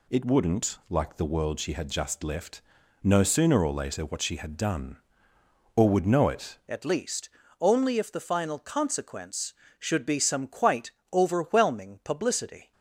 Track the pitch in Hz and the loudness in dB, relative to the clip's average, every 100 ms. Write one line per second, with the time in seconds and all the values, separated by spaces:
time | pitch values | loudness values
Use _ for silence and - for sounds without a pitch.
0 | _ 127 123 139 82 92 - - _ 85 | _ -2 2 2 2 -2 -4 -8 _ -2
1 | 76 - 78 80 78 76 - 76 73 80 | -2 -4 -2 0 -2 -4 -6 -6 -6 -6
2 | 73 - 78 73 - - _ _ _ _ | -6 -6 -6 -6 -10 -20 _ _ _ _
3 | 98 98 95 - 165 123 78 71 69 - | 4 4 4 4 4 4 2 -2 -4 -6
4 | 78 - - 82 80 78 107 82 65 - | -6 -6 -6 -6 -10 -4 -4 -2 -8 -14
5 | _ _ _ _ _ _ _ - 110 98 | _ _ _ _ _ _ _ 4 6 6
6 | 90 135 98 67 - - - 113 147 165 | 4 4 4 0 -12 -18 -12 -10 -4 -4
7 | - - - _ _ _ 180 247 262 233 | -4 -10 -10 _ _ _ 2 2 2 -2
8 | 202 165 - 175 160 147 - 285 294 - | -4 -10 -4 -4 -4 -8 -6 -4 -2 -4
9 | - 104 92 - - _ _ _ - 160 | -8 -14 -10 -8 -10 _ _ _ -2 -2
10 | 127 147 - 139 131 - 233 123 - _ | 0 0 0 -2 -6 2 2 2 -6 _
11 | _ 185 185 175 156 220 202 110 95 98 | _ 2 2 2 2 4 4 0 -12 -16
12 | - 147 240 - 98 85 _ _ | -8 -2 -2 -2 -6 -14 _ _